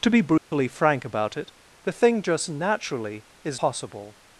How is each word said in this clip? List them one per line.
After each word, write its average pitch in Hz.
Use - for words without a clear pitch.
To -
be 226
brutally 151
frank 147
about 110
it, -
the 190
thing 233
just 165
naturally 143
is 135
possible. 107